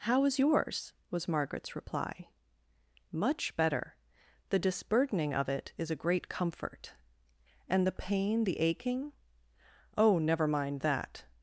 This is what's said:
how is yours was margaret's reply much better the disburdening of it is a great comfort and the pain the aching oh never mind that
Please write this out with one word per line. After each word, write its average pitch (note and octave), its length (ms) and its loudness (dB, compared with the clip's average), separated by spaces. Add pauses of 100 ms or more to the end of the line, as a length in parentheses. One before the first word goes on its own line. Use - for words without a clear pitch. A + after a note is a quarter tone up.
how C4 200 4
is C#4 140 2
yours - 540 0 (180)
was F3 160 -4
margaret's - 480 -2
reply - 540 -6 (800)
much G#3 440 -2
better D#3+ 420 -2 (520)
the G3 80 2
disburdening F#3 760 0
of C#3 120 0
it - 300 -4
is D#3+ 140 -4
a D#3 100 -4
great F3+ 260 0
comfort - 680 -6 (760)
and F#3 160 4
the F#3 60 2
pain G3+ 540 0
the G3 140 -2
aching B3 540 -2 (840)
oh G#3 240 6
never D#3 260 2
mind C#3+ 360 0
that - 420 -2 (180)